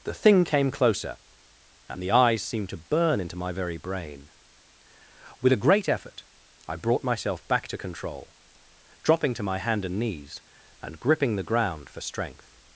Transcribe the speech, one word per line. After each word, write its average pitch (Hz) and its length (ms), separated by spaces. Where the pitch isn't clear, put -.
The - 100
thing 196 320
came 139 260
closer 104 460
and 90 120
the 92 100
eyes 120 300
seemed 104 280
to 95 80
burn 147 420
into 87 160
my 90 160
very 87 260
brain. 78 520
With 127 100
a 127 60
great 156 320
effort - 340
I 82 80
brought 113 280
myself 110 440
back 123 200
to - 100
control, 82 560
dropping - 320
to 107 80
my 95 140
hand 104 280
and 92 140
knees 82 420
and 80 180
gripping 135 360
the 95 80
ground 92 460
for - 120
strength. - 540